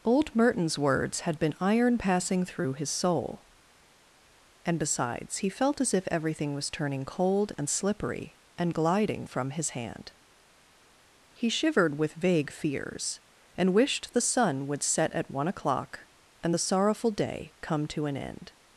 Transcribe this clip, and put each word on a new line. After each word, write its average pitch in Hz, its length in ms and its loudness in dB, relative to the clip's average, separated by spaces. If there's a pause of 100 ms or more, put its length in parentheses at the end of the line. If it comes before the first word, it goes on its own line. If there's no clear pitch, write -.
Old 262 320 4
Merton's 226 440 4
words 139 420 2
had 160 160 -2
been 156 220 2
iron 233 400 4
passing 180 440 2
through 135 300 -2
his 139 160 -4
soul, - 560 -2 (1200)
and 170 140 0
besides 139 600 -4
he 190 120 -2
felt 277 300 0
as 262 120 0
if 185 200 0
everything 156 420 -2
was 143 160 -6
turning 139 340 -4
cold 196 520 0
and 143 100 -4
slippery - 680 -4 (220)
and 170 160 0
gliding 170 500 0
from 135 260 -4
his 151 200 -4
hand. 117 420 -10 (1200)
He 233 160 -2
shivered 196 480 2
with 156 160 0
vague 165 380 2
fears, - 680 -6 (360)
and 185 160 2
wished 247 400 2
the 240 80 2
sun 143 460 0
would 143 160 -4
set - 300 2
at 160 180 -4
one 143 160 -2
o'clock 135 540 -4 (420)
and 170 120 2
the 170 60 2
sorrowful 208 540 2
day - 480 -4
come 151 260 -2
to 151 200 -4
an 139 100 -4
end. - 340 -10 (260)